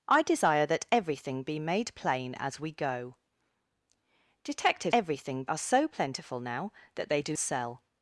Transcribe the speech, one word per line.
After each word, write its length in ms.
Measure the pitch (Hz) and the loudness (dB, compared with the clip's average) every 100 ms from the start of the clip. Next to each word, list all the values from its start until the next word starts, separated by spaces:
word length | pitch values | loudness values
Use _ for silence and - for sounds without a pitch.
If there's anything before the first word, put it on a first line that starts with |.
| - | 4
I 140 | 285 | 4
desire 440 | 311 339 175 151 | 4 4 4 4
that 200 | 147 160 - | 4 2 2
everything 520 | 233 165 143 - 131 | 2 2 -4 -4 -6
be 160 | 135 151 | -4 -4
made 340 | 160 190 233 | -2 -2 -2
plain 400 | - 170 131 127 | -4 0 0 -2
as 240 | 131 139 - | -6 -6 -6
we 120 | 156 | -10
go. 440 | 151 143 123 123 131 _ _ _ _ _ _ _ _ _ _ _ _ | -4 -4 -4 -8 -14 _ _ _ _ _ _ _ _ _ _ _ _
Detective 520 | - 294 381 - 269 | -8 0 2 2 2
everything 520 | 240 170 143 - 131 131 | 2 2 -4 -4 -6 -4
are 100 | 160 | -4
so 300 | - 254 302 | 2 4 4
plentiful 520 | - 143 131 - 123 | -2 -4 -4 -6 -6
now 300 | 123 123 196 - - | -4 -6 -6 -12 -14
that 140 | - - | -10 -2
they 140 | 147 | -2
do 160 | 143 151 | 0 -4
sell. 440 | - 135 120 123 _ _ | -2 -2 -4 -8 _ _